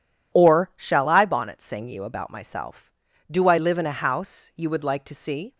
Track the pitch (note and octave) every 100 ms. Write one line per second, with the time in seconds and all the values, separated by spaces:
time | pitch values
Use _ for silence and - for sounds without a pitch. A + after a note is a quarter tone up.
0 | _ _ _ F3+ F3 D#3 F#3 _ - D3+
1 | C3+ F3 G#3 C3 G#2+ - - G#2+ A#2+ G2
2 | G2+ G#2 F2+ G#2+ - F2+ A#1+ - _ _
3 | _ _ _ E3 F#3 E3+ E3 F3 D#3+ C3
4 | D3+ C3 F#3+ - - - E3 D#3+ C#3+ C#3+
5 | - D3 - C#3+ G#3+